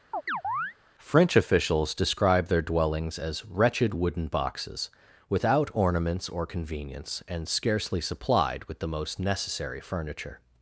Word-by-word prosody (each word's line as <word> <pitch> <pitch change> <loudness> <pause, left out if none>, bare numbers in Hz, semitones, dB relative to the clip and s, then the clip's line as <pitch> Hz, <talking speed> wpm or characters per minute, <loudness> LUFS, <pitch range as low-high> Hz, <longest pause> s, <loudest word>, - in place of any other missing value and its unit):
French 170 +4 +5
officials 80 0 +4
describe 90 -3 +3
their 85 -3 +3
dwellings 80 0 -1
as 80 0 -5
wretched 120 +2 +3
wooden 85 -1 -2
boxes, - - -3 0.4
without 145 +2 +3
ornaments 90 -3 +1
or 85 0 -4
convenience, 80 -6 -7
and 85 -4 -6
scarcely 110 -5 0
supplied - - +1
with - - -11
the - - -4
most 75 +1 -5
necessary 95 0 -2
furniture. 80 -6 -7
85 Hz, 120 wpm, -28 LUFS, 80-95 Hz, 0.4 s, French